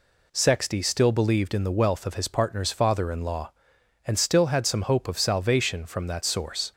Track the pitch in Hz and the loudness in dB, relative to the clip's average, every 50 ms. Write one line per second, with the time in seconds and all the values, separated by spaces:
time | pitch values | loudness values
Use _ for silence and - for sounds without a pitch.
0 | _ _ _ _ _ _ _ - - 143 127 - - - 110 101 92 - - - | _ _ _ _ _ _ _ 2 4 4 4 2 0 -4 -2 -2 -2 -2 2 4
1 | 123 120 113 117 110 107 113 107 101 95 - 104 95 95 92 104 113 104 92 - | 4 4 4 2 2 2 2 2 2 0 -2 -2 -2 0 2 2 2 2 2 -2
2 | - 98 - - 95 - - - 113 113 - 101 95 - - - 117 110 107 101 | -4 -8 -6 -6 -6 -2 0 0 -2 0 -2 -4 -4 -4 0 2 2 2 2 0
3 | 92 85 85 85 85 85 85 80 78 - _ _ _ _ _ _ _ _ _ _ | -2 -2 -4 -4 -4 -4 -4 -6 -8 -10 _ _ _ _ _ _ _ _ _ _
4 | _ - 107 - - - - 170 175 139 143 139 120 - - 107 95 - 135 131 | _ -4 0 0 0 4 4 4 4 4 0 0 0 0 -2 -2 0 2 0 0
5 | - - 87 - - - 104 95 92 117 127 131 - - - 85 82 - - 92 | 0 -4 -4 -2 0 0 0 0 2 2 2 2 2 0 -4 -6 -10 -8 -6 -6
6 | 90 87 87 85 - - - 95 78 - - - - - _ | -4 -4 -4 -4 -4 -2 -2 -4 -6 -6 -6 -8 -8 -8 _